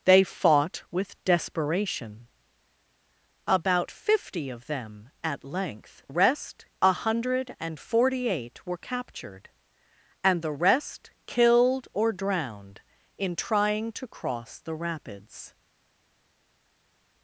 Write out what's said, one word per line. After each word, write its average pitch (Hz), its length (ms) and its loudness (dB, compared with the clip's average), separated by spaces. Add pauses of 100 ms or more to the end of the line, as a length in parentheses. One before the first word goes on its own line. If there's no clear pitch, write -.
They 190 180 8
fought 156 640 2
with - 360 -6
desperation. 156 1000 -2 (1160)
About 180 460 2
fifty 185 580 -2
of 123 160 -10
them 113 460 -8 (120)
at 156 200 -4
length 143 640 -8
rest; 185 600 0 (160)
a 190 100 6
hundred 240 680 -2
and 165 220 -8
forty 247 480 0
eight 131 380 -6
were 180 180 -6
captured, 113 640 -10 (720)
and 180 200 2
the 156 100 -2
rest 180 600 0 (140)
killed 240 680 4
or 220 180 0
drowned 135 720 -6 (360)
in 180 200 -4
trying 214 560 0
to - 140 -10
cross 120 520 -6
the 160 160 -6
rapids. 151 760 -10 (1700)